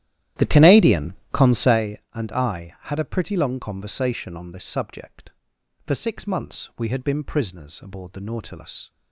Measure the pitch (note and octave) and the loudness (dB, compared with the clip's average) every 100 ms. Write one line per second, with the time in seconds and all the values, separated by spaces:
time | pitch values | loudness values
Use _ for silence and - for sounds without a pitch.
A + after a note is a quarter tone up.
0 | _ _ _ - - D3 D#3+ G#3+ F3+ E2+ | _ _ _ -2 4 8 10 10 8 2
1 | D2 - _ - B2+ A#2+ C3 A2+ G#2+ G#2 | -2 -10 _ 2 4 6 4 2 0 -10
2 | _ A2+ A2+ B2+ B2 F2 E2+ - - D3 | _ -8 -6 -2 -2 -4 -10 -16 -8 -6
3 | D3 - F3 G3+ C3+ B2+ - G2 G2+ - | -2 -2 -2 0 0 -2 -6 -6 -4 0
4 | C3 A#2 - E2+ F2 F2+ - C3+ A2+ - | 0 -2 -8 -10 -10 -8 -4 -4 -4 -10
5 | - - - _ _ _ _ _ - C#3 | -16 -20 -20 _ _ _ _ _ -4 -2
6 | A#3 - - F3+ E2 - - - A2+ B2+ | -2 -4 -6 -6 -6 -10 -10 -6 -4 -2
7 | C#3 C#3+ C#3+ D#3 G#2 F2+ D2 - G2+ F#2+ | -2 -4 -2 -2 -2 -8 -14 -14 -12 -12
8 | F2+ F#2+ G2+ A#2 - E2 E2 - - _ | -10 -10 -6 -8 -8 -14 -12 -12 -12 _
9 | _ | _